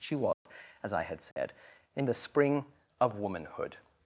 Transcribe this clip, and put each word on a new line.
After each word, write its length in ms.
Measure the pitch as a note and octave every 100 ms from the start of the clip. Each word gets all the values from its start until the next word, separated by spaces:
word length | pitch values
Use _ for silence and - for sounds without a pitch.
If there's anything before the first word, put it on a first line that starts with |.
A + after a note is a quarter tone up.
She 140 | -
was, 340 | D3 G#2+ - - - - -
as 100 | G#2+
I 100 | F#2+
had 180 | E2 D#2
said, 320 | - C2+ B1+ - - - _
in 100 | -
the 80 | C3+
spring 520 | A#2+ - D3 C#3+ C#3+ C#3 - _ _
of 200 | B2 G#2
womanhood. 580 | G2+ F2+ D2+ - D2 - _ _